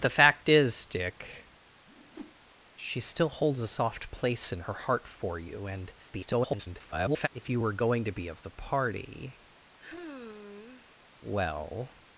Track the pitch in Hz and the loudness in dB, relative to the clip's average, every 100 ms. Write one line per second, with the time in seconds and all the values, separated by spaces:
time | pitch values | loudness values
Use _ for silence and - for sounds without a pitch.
0 | 131 - 147 - - 151 135 - - 92 | 2 8 8 8 6 8 8 6 4 0
1 | 90 - - - - - - - - - | -2 -6 -16 -16 -20 -20 -20 -20 -20 -20
2 | - - - - - - - - - 131 | -20 -18 -18 -20 -20 -20 -20 -12 -8 2
3 | - - 160 - 151 135 113 - 117 - | 2 4 2 2 2 2 0 2 0 -2
4 | - - 123 120 - 87 87 98 - 123 | -12 -2 0 2 2 0 -6 -6 -2 -2
5 | - - 98 85 85 90 101 95 90 - | -2 -8 -6 -6 -8 -10 -8 -8 -10 -14
6 | - 98 90 120 123 104 - 87 - - | -12 -8 -2 0 0 -2 -2 -4 -8 -4
7 | 92 151 151 123 - 120 113 104 117 120 | -2 0 -2 -6 -4 0 0 0 0 0
8 | 107 95 87 82 90 - - 139 123 98 | -2 -6 -8 -10 -14 -14 -4 -2 -2 -4
9 | - - 131 - - - - - - 339 | -10 -12 -14 -14 -20 -20 -20 -20 -18 -14
10 | 330 269 233 214 208 202 226 254 - - | -14 -14 -16 -16 -18 -18 -18 -20 -20 -20
11 | - - 113 101 87 76 76 107 131 - | -20 -16 -6 -2 -2 -4 -8 -8 -10 -14
12 | - | -20